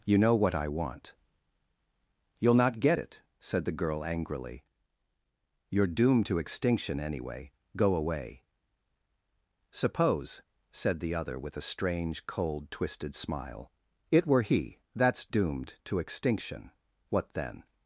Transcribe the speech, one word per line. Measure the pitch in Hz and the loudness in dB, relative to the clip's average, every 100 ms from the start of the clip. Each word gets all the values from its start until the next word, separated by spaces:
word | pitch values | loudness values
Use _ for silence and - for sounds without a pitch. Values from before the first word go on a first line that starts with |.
"You | - 101 | 6 6
know | 110 | 8
what | 117 101 | 6 4
I | 80 76 | 2 -2
want." | 76 73 - - _ _ _ _ _ _ _ _ _ _ _ _ _ | -2 -4 -8 -18 _ _ _ _ _ _ _ _ _ _ _ _ _
"You'll | 117 | 4
not | 120 123 113 | 6 4 2
get | 139 170 | 2 2
it," | - - _ _ | -4 -16 _ _
said | - 92 | -4 -2
the | 85 | -2
girl | 78 82 78 | -2 -2 -2
angrily. | 80 85 82 71 62 64 _ _ _ _ _ _ _ _ _ _ _ | -4 -4 -4 -6 -8 -14 _ _ _ _ _ _ _ _ _ _ _
you're | 101 98 | 0 2
doomed | 85 123 127 101 | 4 4 4 4
to | 87 | 0
extinction, | 78 - 123 113 - 73 | -2 -2 0 0 0 -4
anyway! | 76 71 64 60 71 _ _ - | -4 -6 -6 -10 -12 _ _ 0
Go | 101 | 2
away!" | 87 78 78 58 65 _ _ _ _ _ _ _ _ _ _ _ _ _ | 2 0 -4 -6 -14 _ _ _ _ _ _ _ _ _ _ _ _ _
"Suppose," | - 131 - 165 82 67 - _ _ _ | -2 -2 2 0 0 -4 -14 _ _ _
said | - 113 85 | -4 -2 -2
the | 82 | -2
other | 82 73 65 | -4 -4 -6
with | 73 76 | -8 -8
a | |
strange, | - - 92 87 82 80 - | -8 -2 -2 0 -2 -6 -8
cold, | - 85 76 76 | -4 -4 -4 -10
twisted | - 87 - 76 | -6 -6 -4 -8
smile, | - - 76 65 55 - _ _ _ _ | -8 -6 -6 -8 -14 -16 _ _ _ _
"it | 160 165 | 2 4
were | 131 | 2
he | 110 107 64 - _ | 4 0 0 -12 _
that's | 135 127 - | 0 0 0
doomed | - 110 87 69 65 - | -2 0 0 -2 -8 -14
to | - 95 | -6 -4
extinction | 80 - 127 110 - 55 50 _ _ _ _ | -4 -2 -2 -2 -4 -12 -14 _ _ _ _
what | 101 - | -2 -2
then?" | - 65 50 _ _ | -8 -8 -10 _ _